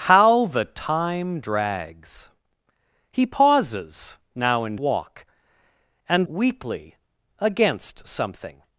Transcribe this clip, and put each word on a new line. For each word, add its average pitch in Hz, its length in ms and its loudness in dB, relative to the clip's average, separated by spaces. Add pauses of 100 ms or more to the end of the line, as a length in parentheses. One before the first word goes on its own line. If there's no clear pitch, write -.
How 220 420 6
the 127 180 0
time 175 720 -4
drags! 98 920 -6 (800)
He 254 160 0
pauses 143 880 0 (180)
now 123 300 2
and 107 160 -6
walk, 123 480 -6 (840)
and 180 180 2
weakly 160 720 -4 (420)
against 202 720 -2
something. 92 540 -8 (160)